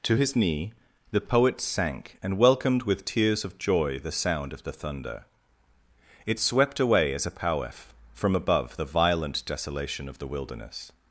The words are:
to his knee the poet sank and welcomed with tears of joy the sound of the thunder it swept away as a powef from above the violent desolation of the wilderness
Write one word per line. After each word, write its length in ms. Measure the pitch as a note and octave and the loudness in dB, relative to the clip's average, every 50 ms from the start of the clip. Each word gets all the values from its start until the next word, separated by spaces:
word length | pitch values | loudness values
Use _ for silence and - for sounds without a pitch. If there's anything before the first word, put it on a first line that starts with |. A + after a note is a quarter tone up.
| - | 2
to 120 | - A2+ | 2 2
his 220 | A#2 C#3 C3+ - | 2 2 2 2
knee 380 | B2 G#2 F2 D#2 D2 E2 G#2+ - _ _ _ _ _ _ _ | 2 2 2 2 0 -4 -8 -10 _ _ _ _ _ _ _
the 100 | - G2+ | -2 -2
poet 380 | - - A#2+ A#2+ B2 C3 - - | 0 2 2 4 4 4 2 -2
sank 580 | - - - - F2+ D#2 C2+ G#1+ - - - _ | -8 -4 -2 -2 -2 -2 -2 -6 -12 -18 -18 _
and 160 | - G2 G2 | -6 -4 2
welcomed 460 | F#2+ A#2 B2+ C3 B2 - C3+ B2+ B2 A#2+ | 6 6 6 6 6 2 0 0 2 2
with 200 | G#2+ G2 - - | 0 0 0 -2
tears 400 | - - A#2 A2 A2 G#2+ G#2 - | -4 0 2 2 2 2 0 -4
of 140 | F#2 - | -8 -10
joy 420 | - - G2+ F#2+ E2+ D#2 C#2+ C2+ C2+ | -4 0 2 2 2 2 0 -4 -4
the 120 | D2 D#2+ | -6 -6
sound 420 | D2 - - F#2 E2 D2 C#2+ C#2+ - | -6 -2 -2 -2 -2 -2 -4 -8 -10
of 100 | - _ | -8 _
the 80 | D#2 | -10
thunder 540 | D2 - - D2+ C#2+ C#2 B1 A#1 A1 G#1+ - _ _ _ _ _ _ _ _ _ _ _ _ _ _ _ _ _ - - - | -8 -6 -8 -8 -8 -6 -8 -8 -10 -10 -14 _ _ _ _ _ _ _ _ _ _ _ _ _ _ _ _ _ -20 -10 -4
it 120 | A2 A2+ - | -4 -2 -2
swept 420 | - - A#2+ B2+ C#3 C#3 - - | -2 2 4 4 2 2 2 0
away 340 | C3+ A#2+ A2 F#2 D#2+ C#2 C2+ | 4 6 6 6 4 2 0
as 120 | C#2+ - | -2 -4
a 40 | E2+ | -6
powef 640 | - - - F2 D#2+ D2 B1 A#1+ - - - - - - - - - | -6 -4 -2 -2 0 -2 -4 -6 -10 -16 -20 -20 -20 -20 -20 -20 -8
from 220 | - - G2 F#2+ | -2 0 2 2
above 420 | F2+ - - F2 D2+ B1+ B1 - | 2 2 2 2 2 2 -2 -6
the 80 | - D#2 | -8 -8
violent 600 | C#2 D2 E2 E2 F2 F2 E2 D#2 D2 C2+ - - | -2 2 2 4 4 4 2 -2 -4 -6 -8 -6
desolation 640 | - D2 - - - C#2+ C#2+ C#2+ C#2 - - C#2+ C#2 | -6 -8 -6 -6 -6 -6 -6 -6 -6 -6 -8 -8 -10
of 100 | C2 - | -10 -10
the 80 | C#2+ | -8
wilderness 640 | C2 C#2 C#2+ C#2 C2 C2 A1+ A1 A1 - - - - _ _ _ _ | -6 -6 -6 -6 -8 -10 -12 -12 -14 -14 -16 -16 -16 _ _ _ _